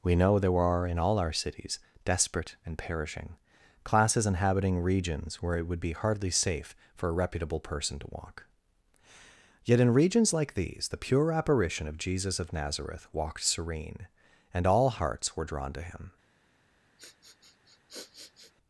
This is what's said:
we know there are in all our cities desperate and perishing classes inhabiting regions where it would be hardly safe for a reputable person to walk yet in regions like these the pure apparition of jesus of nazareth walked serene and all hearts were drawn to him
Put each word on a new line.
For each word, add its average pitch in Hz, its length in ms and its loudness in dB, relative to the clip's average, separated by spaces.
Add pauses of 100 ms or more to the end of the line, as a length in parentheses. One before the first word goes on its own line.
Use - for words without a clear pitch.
we 87 120 4
know 95 240 6
there 92 180 4
are 87 300 2
in 87 100 -2
all 98 220 2
our 80 140 0
cities - 460 -6 (260)
desperate - 500 -2 (100)
and 82 120 -8
perishing 80 580 -8 (480)
classes 110 440 4
inhabiting 95 520 2
regions 87 640 -2
where 87 160 -2
it 85 100 -4
would 87 120 -4
be 85 120 -4
hardly 101 380 -2
safe - 460 -2 (200)
for 90 140 -2
a 82 80 0
reputable 82 420 -2
person 73 380 -6
to - 140 -12
walk - 340 -14 (1200)
yet 120 140 6
in 123 120 6
regions 185 400 6
like 156 220 -2
these - 380 -4
the - 60 -6
pure 147 340 2
apparition 127 560 0
of 76 100 -8
jesus 92 420 -4
of 85 140 -6
nazareth 73 580 -6
walked 78 320 -6
serene 82 640 -4 (460)
and 90 140 2
all 120 240 6
hearts - 440 -4
were 80 100 -4
drawn 69 280 -6
to 69 80 -10
him 85 300 -14 (2500)